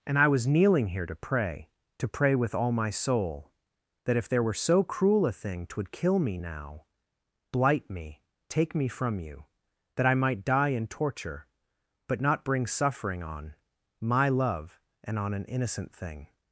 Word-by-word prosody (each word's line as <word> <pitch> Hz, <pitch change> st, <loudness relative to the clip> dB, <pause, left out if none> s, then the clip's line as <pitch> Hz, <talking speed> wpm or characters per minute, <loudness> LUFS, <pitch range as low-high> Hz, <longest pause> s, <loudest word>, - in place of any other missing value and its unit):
"And 140 Hz, 0 st, 0 dB
I 145 Hz, +1 st, +8 dB
was 135 Hz, -4 st, +2 dB
kneeling 160 Hz, -, +6 dB
here 90 Hz, -1 st, -4 dB
to -, -, -9 dB
pray -, -, -3 dB, 0.3 s
to -, -, -2 dB
pray 140 Hz, -1 st, +2 dB
with 120 Hz, -4 st, 0 dB
all 120 Hz, +1 st, +1 dB
my 110 Hz, -2 st, 0 dB
soul 95 Hz, -, -2 dB, 0.5 s
that 120 Hz, -1 st, +2 dB
if 115 Hz, -, -2 dB
there 125 Hz, -2 st, +2 dB
were 115 Hz, -2 st, +1 dB
so 170 Hz, -, +4 dB
cruel 200 Hz, +2 st, +3 dB
a 120 Hz, -, 0 dB
thing 90 Hz, -3 st, -8 dB
'twould 105 Hz, 0 st, -8 dB
kill 185 Hz, +2 st, +2 dB
me 105 Hz, -, -1 dB
now 75 Hz, -3 st, -11 dB, 0.7 s
blight 130 Hz, +1 st, +2 dB
me 80 Hz, -5 st, -11 dB, 0.3 s
take 160 Hz, +1 st, 0 dB
me 140 Hz, -4 st, +1 dB
from 120 Hz, -5 st, -3 dB
you 75 Hz, -4 st, -13 dB, 0.5 s
that 130 Hz, -, +1 dB
I 130 Hz, -, +7 dB
might 130 Hz, -6 st, 0 dB
die 140 Hz, +2 st, +3 dB
in 115 Hz, -4 st, -1 dB
torture 85 Hz, -, -6 dB, 0.6 s
but -, -, -3 dB
not 145 Hz, +1 st, +1 dB
bring 130 Hz, -3 st, 0 dB
suffering 105 Hz, -12 st, -2 dB
on 75 Hz, -1 st, -11 dB, 0.4 s
my 125 Hz, +5 st, +3 dB
love, 120 Hz, -, -1 dB, 0.2 s
and 110 Hz, 0 st, -5 dB
on 100 Hz, 0 st, -3 dB
an 100 Hz, 0 st, -5 dB
innocent 120 Hz, -5 st, -4 dB
thing." 75 Hz, -5 st, -12 dB
120 Hz, 180 wpm, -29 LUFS, 90-135 Hz, 0.7 s, I